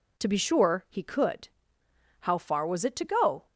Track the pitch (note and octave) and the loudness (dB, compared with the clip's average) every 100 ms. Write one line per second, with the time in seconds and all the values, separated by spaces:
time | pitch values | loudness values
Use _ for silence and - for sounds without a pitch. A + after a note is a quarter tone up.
0 | _ _ G#3 G3 - E4 F3+ F3+ _ - | _ _ -2 0 2 4 4 2 _ -12
1 | - C4+ A3+ - - _ _ _ _ _ | -6 -2 -2 -2 -18 _ _ _ _ _
2 | _ _ - F3 - D3 D#3+ F3+ A#3 - | _ _ -4 -4 -2 -2 -2 -2 -4 -4
3 | E4+ G#4+ G#3+ D3 _ | -4 0 0 -2 _